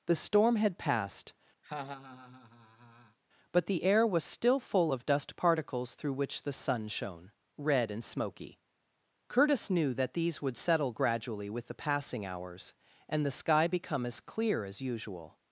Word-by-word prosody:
The 170 - +5
storm 210 +7 +4
had 210 -5 +1
passed, 110 - -2 2.2
but 175 -1 +3
the 190 -4 0
air 205 +4 +6
was 170 -7 +1
still 250 +3 +3
full 180 - +2
of 125 -2 -3
dust 145 -1 0
particles 150 -8 +1
through 145 -3 -3
which 140 0 -3
the 145 - -3
sun 125 -5 -2
shone, 95 -2 -6 0.2
red 140 -7 +2
and 110 +3 -6
smoky. - - -6 0.7
Curtis 280 -3 +3
knew 160 -8 +2
that 130 0 -1
these 170 -2 -1
would 135 -3 -2
settle 155 -7 +2
gradually 115 -4 -1
with 120 +2 -6
the - - -10
passing 145 -8 -2
hours 90 0 -9 0.3
and 150 -1 0
the 140 - 0
sky 155 +4 +3
become 165 -7 -2
as 120 - -5
clear 220 - -1
as 100 +5 -9
usual. 105 - -6
140 Hz, 155 wpm, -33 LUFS, 115-170 Hz, 2.2 s, air